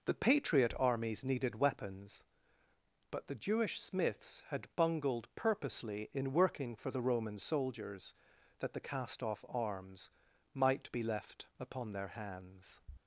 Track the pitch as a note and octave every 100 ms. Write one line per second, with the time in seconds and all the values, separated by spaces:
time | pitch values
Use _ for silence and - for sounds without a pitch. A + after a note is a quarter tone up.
0 | - - A3 C#4+ - D3 A#2+ - B2+ A#2
1 | A2+ G#2+ C3 B2+ B2 A2 C#3 - G2+ G2
2 | G2+ - - _ _ _ _ _ _ _
3 | _ C#3 - C3 - A3 A3 - - F#3
4 | D3+ G#2 - - - C3+ - - E3 D#3+
5 | C3+ A#2+ - - A3+ G#3 C3+ - A2+ G#2
6 | A2 C#3+ C3+ C#3+ F#3 - B2 A#2 C3+ C3
7 | B2 A#2+ A2 G#2 - D3+ C3 A#2+ G2+ G2
8 | - - _ _ _ _ - B2+ - C#3
9 | B2 - A2+ G#2 - B2+ A2 G2 F#2+ F#2+
10 | - _ _ _ _ C3+ C3 C3+ - B2
11 | A2 G#2+ - - - _ B2 C3 A2+ G2+
12 | G2 A2+ G#2 F#2 F#2 F#2+ F#2 - - -